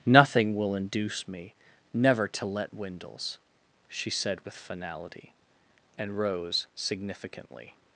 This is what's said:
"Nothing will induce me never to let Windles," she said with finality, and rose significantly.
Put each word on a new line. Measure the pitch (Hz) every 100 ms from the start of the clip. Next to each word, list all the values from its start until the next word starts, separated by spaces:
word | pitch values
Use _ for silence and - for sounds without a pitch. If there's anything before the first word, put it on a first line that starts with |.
"Nothing | - 135 139 123 107
will | 104 104
induce | 98 98 107 107 - -
me | 92 85 _ - - _
never | 117 131 117 101
to | -
let | 104 101 98
Windles," | 110 98 87 82 55 - - _ _ _ _ _
she | - 113
said | - 107 92
with | -
finality, | - - 90 90 80 87 - - _ _ _ _ _ _ -
and | 104 101
rose | 104 90 85 - -
significantly. | - - 101 101 92 - - - 62 60 - _